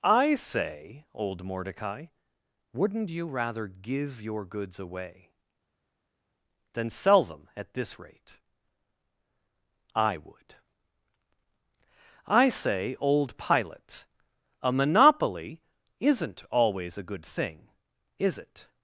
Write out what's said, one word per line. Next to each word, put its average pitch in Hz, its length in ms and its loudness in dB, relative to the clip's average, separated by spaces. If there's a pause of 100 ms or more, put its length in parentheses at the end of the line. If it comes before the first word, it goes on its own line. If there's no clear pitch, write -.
"I 247 300 4
say, 85 800 -6
old 98 300 -4
Mordecai, 95 640 -8 (680)
wouldn't 196 380 -2
you 170 160 -6
rather 117 400 -4
give 120 520 -6
your 107 260 -6
goods 95 340 -8
away, 90 500 -10 (1400)
than 117 160 -4
sell 190 340 6
them 80 320 -10
at - 200 -10
this - 260 -8
rate? - 380 -20 (1600)
I 110 220 2
would." - 380 -20 (1700)
"I 240 220 6
say, 107 480 -2
old 143 400 2
Pilate, - 680 -2 (560)
a 127 100 2
monopoly 139 920 4 (380)
isn't 196 460 -2
always 98 500 2
a 98 80 -8
good 90 220 -8
thing, 85 420 -6 (500)
is 180 200 0
it?" - 300 -20 (160)